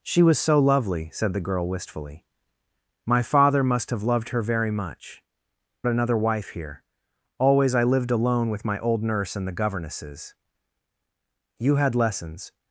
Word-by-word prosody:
She 175 - +3
was 165 -2 +5
so 155 -2 +4
lovely," 110 - +1
said 105 -4 -2
the 100 - -3
girl 90 -1 -3
wistfully. 80 -4 -9 0.8
"My 120 +1 +3
father 140 +2 +4
must 125 -1 -1
have 110 -4 -3
loved 120 0 -1
her 120 -1 -1
very 115 0 -1
much... 100 -8 -8 0.7
another 120 -1 +1
wife 110 -2 -2
here. 75 -4 -11 0.5
Always 135 0 +4
I 120 - +3
lived 125 0 +1
alone 120 0 +1
with 105 +1 -6
my 105 -1 -2
old 115 -2 -1
nurse 105 -3 -2
and 95 -2 -5
the 95 +4 -4
governesses" 80 -7 -7 1.2
"You 140 +5 +2
had 140 -3 +1
lessons?" 95 -7 -3
115 Hz, 155 wpm, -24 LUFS, 95-125 Hz, 1.2 s, was